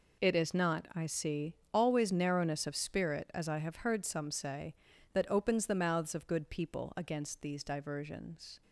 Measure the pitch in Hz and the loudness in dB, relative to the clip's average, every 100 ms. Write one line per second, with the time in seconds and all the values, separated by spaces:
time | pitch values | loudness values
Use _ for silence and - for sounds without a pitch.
0 | _ _ 190 175 160 180 180 160 - 170 | _ _ 4 4 2 4 4 2 -2 -4
1 | 160 - 156 147 151 - _ 214 240 247 | -4 -2 -2 0 -2 -6 _ 4 6 6
2 | 214 180 180 180 170 151 151 - - 196 | 4 4 4 4 2 0 -2 -4 -2 0
3 | 170 147 - - 160 156 160 - 233 220 | 0 0 -4 -4 -2 -2 -4 -4 -2 0
4 | - 160 151 - 143 139 151 - - - | -2 -4 -4 -4 -4 -6 -8 -12 -20 -20
5 | - 196 - 202 220 226 208 196 170 165 | -2 0 2 2 4 0 2 2 2 2
6 | 160 165 - 165 151 - 165 - - - | 0 -8 -2 -2 -2 -6 -4 -4 -6 -6
7 | 165 151 147 - 147 143 - 143 147 143 | -4 -4 -6 -8 -8 -8 -6 -6 -4 -6
8 | 151 - - 165 - - _ | -6 -10 -10 -12 -16 -18 _